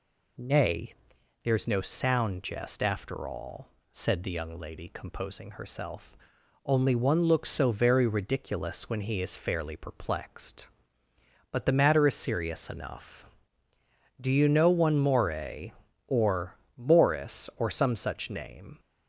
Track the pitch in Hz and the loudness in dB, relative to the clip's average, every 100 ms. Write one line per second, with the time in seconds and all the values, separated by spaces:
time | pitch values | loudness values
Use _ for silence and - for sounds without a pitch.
0 | _ _ _ - 123 147 98 85 - _ | _ _ _ -14 2 4 4 0 -8 _
1 | _ _ _ _ 120 113 - 101 - - | _ _ _ _ -2 0 0 -2 -2 -2
2 | 131 127 110 92 - - 85 - 107 98 | 0 0 0 -4 -6 -8 -6 -2 -2 -2
3 | - 82 71 62 62 50 - _ _ - | -8 -8 -8 -8 -10 -12 -16 _ _ -4
4 | - 92 98 85 82 82 78 80 85 - | 0 0 -2 -4 -6 -8 -10 -10 -12 -10
5 | - - 95 98 107 107 107 - 90 82 | -10 -8 -8 -8 -12 -12 -10 -8 -8 -10
6 | - - _ _ _ _ - 131 131 120 | -14 -20 _ _ _ _ 0 2 4 2
7 | 127 160 170 160 - - 131 107 120 131 | 4 4 4 2 0 0 0 4 4 4
8 | 120 104 95 131 - 95 82 - - 110 | 4 0 -2 -4 -2 -4 -4 -4 -4 -4
9 | 104 98 92 - - 85 76 78 - _ | -2 -2 -2 -4 -2 -4 -4 -8 -12 _
10 | - 90 - - - - - _ _ _ | -4 -4 -6 -12 -10 -10 -18 _ _ _
11 | _ _ _ _ _ 127 143 135 143 156 | _ _ _ _ _ -2 0 4 4 6
12 | 147 - - 95 82 78 - - 76 - | 4 2 -2 -2 -2 -4 -4 -6 -10 -12
13 | - - - _ _ _ _ _ _ _ | -16 -20 -20 _ _ _ _ _ _ _
14 | _ - 127 139 147 151 170 175 160 147 | _ -6 0 4 4 6 4 4 4 4
15 | 139 131 92 78 71 69 82 - _ _ | 4 4 2 -2 -6 -8 -12 -14 _ _
16 | _ 127 107 92 90 - _ - 123 170 | _ 2 2 2 -4 -12 _ -10 6 6
17 | 117 73 69 - - - 113 - 131 117 | 6 2 -4 -4 -4 -4 -4 0 0 2
18 | 107 - - 92 58 62 98 147 _ _ | -2 -4 -6 -8 -10 -16 -20 -20 _ _